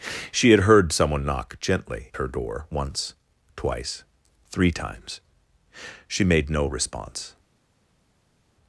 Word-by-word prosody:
She 120 - +6
had 105 -2 +9
heard 100 -5 +7
someone 75 -4 +1
knock 70 -3 -5
gently - - -4
her 65 - -4
door, 80 +5 -7
once, 70 -3 -5 0.4
twice, - - -5 0.5
three 90 -2 +2
times. - - -9 0.9
She 105 - 0
made 80 -4 +3
no 75 -2 0
response. 70 - -5
80 Hz, 110 wpm, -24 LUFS, 70-90 Hz, 0.9 s, had